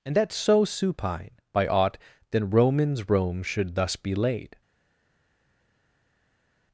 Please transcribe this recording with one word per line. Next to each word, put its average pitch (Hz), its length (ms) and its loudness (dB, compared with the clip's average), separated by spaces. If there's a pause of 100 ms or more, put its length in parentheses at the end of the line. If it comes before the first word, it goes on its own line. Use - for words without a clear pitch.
and 143 100 -6
that 214 160 2
so 214 340 4
supine 95 640 -6 (220)
By 101 140 2
aught 95 320 0 (320)
than 107 220 -2
Romans 131 580 2
Rome 92 340 0
should 90 320 -4
thus 92 220 -2
be 95 180 -4
laid? 113 400 -4 (2250)